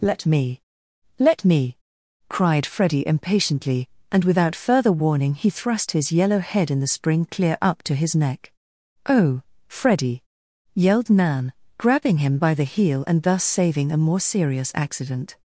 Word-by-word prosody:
"Let 205 -1 -1
me! 135 -5 0 0.6
Let 310 -4 +3
me!" 140 -9 +2 0.5
cried 160 -6 +1
Freddie 155 -8 -1
impatiently, 150 -7 0 0.2
and 190 -2 +3
without 180 -2 +2
further 250 -2 +2
warning 150 -4 0
he 205 +8 0
thrust 225 +4 -3
his 155 -3 -1
yellow 195 +5 +2
head 180 -3 -2
in 135 - 0
the 135 - -2
spring 160 +4 0
clear 170 -5 0
up 190 -3 0
to 150 - -3
his 160 +4 -1
neck! 145 -3 -2 0.5
"Oh, 170 - +2 0.3
Freddie!" 130 - -1 0.5
yelled 210 +5 +2
Nan, 145 -10 +2 0.2
grabbing 255 - +2
him 140 -1 0
by 160 0 +2
the 150 - -1
heel 140 -2 -1
and 165 -2 0
thus 185 -1 +1
saving 155 -6 +1
a 155 - -1
more 160 +4 +1
serious 135 -9 -1
accident. 135 -3 -6
160 Hz, 155 wpm, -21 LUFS, 140-190 Hz, 0.6 s, Let